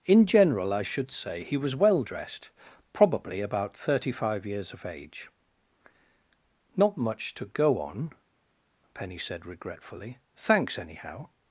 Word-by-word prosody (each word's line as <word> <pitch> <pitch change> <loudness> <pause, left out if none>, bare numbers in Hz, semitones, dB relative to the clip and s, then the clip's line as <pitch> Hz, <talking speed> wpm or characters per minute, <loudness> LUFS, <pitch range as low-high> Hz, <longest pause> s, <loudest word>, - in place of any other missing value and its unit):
"In 215 +4 +9
general 175 - +5
I 100 - 0
should 135 +6 -4
say 85 - -5
he 145 - -2
was 140 -1 -2
well 200 +3 +5
dressed - - -9 0.4
probably 95 +2 +3
about 100 0 -4
thirty 135 -2 -1
five 110 -5 -3
years 100 -3 -6
of - - -15
age." - - -11 1.5
"Not 205 +1 +4
much 110 -3 -4
to - - -8
go 145 +5 +2
on," 135 - -7 0.8
Penny 90 -3 -10
said 85 +1 -6
regretfully. 100 +6 -13 0.2
"Thanks - - +2
anyhow." - - -13
115 Hz, 135 wpm, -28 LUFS, 100-150 Hz, 1.5 s, In